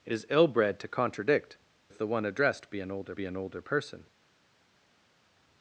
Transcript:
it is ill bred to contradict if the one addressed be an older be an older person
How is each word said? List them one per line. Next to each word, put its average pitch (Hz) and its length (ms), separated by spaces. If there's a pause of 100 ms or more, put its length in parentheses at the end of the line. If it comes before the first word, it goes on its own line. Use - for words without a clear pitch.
it 117 80
is 107 160
ill 160 180
bred 107 320
to - 80
contradict 117 680 (300)
if - 120
the 110 80
one 110 180
addressed 117 460
be 101 100
an 92 100
older 98 240
be 98 100
an 90 100
older 95 240
person 87 440 (1600)